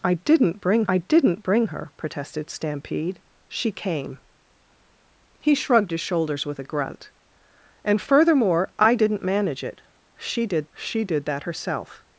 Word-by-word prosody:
"I 180 -1 +3
didn't 205 - +3
bring 215 +4 +3
I 185 -1 +3
didn't 210 - +3
bring 220 +5 +3
her," - - -9
protested 150 0 -7
Stampede. 155 +4 -5 0.3
"She 225 -3 -2
came." 160 -9 -5 1.2
He 300 - +4
shrugged 230 -8 +3
his 165 0 -2
shoulders 160 -4 -1
with 145 -1 -6
a - - -7
grunt. 150 - -6 0.7
"And 210 0 +2
furthermore 270 - +4
I 220 +3 +6
didn't 215 -3 +1
manage 195 +2 -1
it. - - -8 0.4
She 235 -1 -2
did 160 -7 -2
she 225 -1 -3
did 155 -7 -2
that 145 -1 -3
herself. 170 -2 -6
185 Hz, 150 wpm, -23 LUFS, 155-225 Hz, 1.2 s, I